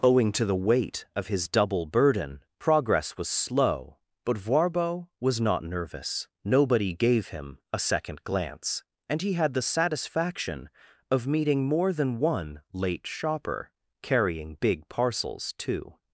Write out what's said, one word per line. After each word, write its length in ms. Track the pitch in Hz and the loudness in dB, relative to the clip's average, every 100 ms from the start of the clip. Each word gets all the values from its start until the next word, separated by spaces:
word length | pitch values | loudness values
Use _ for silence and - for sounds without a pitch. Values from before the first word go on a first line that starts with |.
Owing 280 | 127 127 110 | 6 6 4
to 140 | 101 | 2
the 100 | 107 | 0
weight 500 | 95 95 123 107 - - | 2 2 2 0 -8 -6
of 120 | - - | -6 -2
his 200 | 98 87 | -4 0
double 380 | - 104 95 | 2 2 0
burden 580 | 80 113 139 110 71 71 _ _ | 0 4 4 2 -4 -10 _ _
progress 600 | - 156 113 85 - - | 2 2 4 0 0 -8
was 120 | 85 | -4
slow, 680 | - - 127 123 71 67 - _ _ | -4 0 2 2 0 -8 -20 _ _
but 100 | - | -2
Voirbo 760 | 110 98 139 175 175 170 175 175 _ | -2 2 2 2 0 -4 -6 -10 _
was 200 | 127 113 | -2 0
not 240 | 113 90 | 0 0
nervous. 640 | 82 87 85 67 - - - _ | -2 -6 -6 -8 -8 -8 -10 _
Nobody 520 | 101 131 135 117 98 | 2 2 4 2 0
gave 320 | 87 117 120 - | 0 2 2 0
him 320 | 78 71 69 _ | -10 -10 -14 _
a 60 | 95 | -4
second 440 | - 82 - 76 | 0 -2 -2 -10
glance, 600 | - 95 78 67 - - _ _ - | -2 -2 -2 -6 -8 -8 _ _ -6
and 120 | 156 | -4
he 120 | 196 | -2
had 200 | 175 156 | 0 0
the 80 | 131 | 0
satisfaction 1080 | - - 170 151 - 160 175 - - 71 71 _ - _ _ | -2 -2 -2 -2 -4 -2 -4 -4 -6 -6 -10 _ -20 _ _
of 160 | 131 120 | 0 2
meeting 380 | 156 151 139 135 | 0 2 2 2
more 260 | 156 190 | 2 0
than 260 | 156 135 117 | 0 0 2
one 440 | 151 123 78 76 _ | 0 0 -4 -10 _
late 340 | 92 92 87 - | -2 -2 -2 -6
shopper 680 | - 160 156 - 55 - _ _ _ | -6 -4 -2 -4 -6 -8 _ _ _
carrying 540 | - 131 98 82 78 76 | 0 2 2 0 -8 0
big 260 | 117 82 - | 2 2 -2
parcels 680 | - 123 - 67 50 - - | 0 0 0 -6 -8 -10 -8
too. 380 | - 90 - - _ | -4 -4 -6 -20 _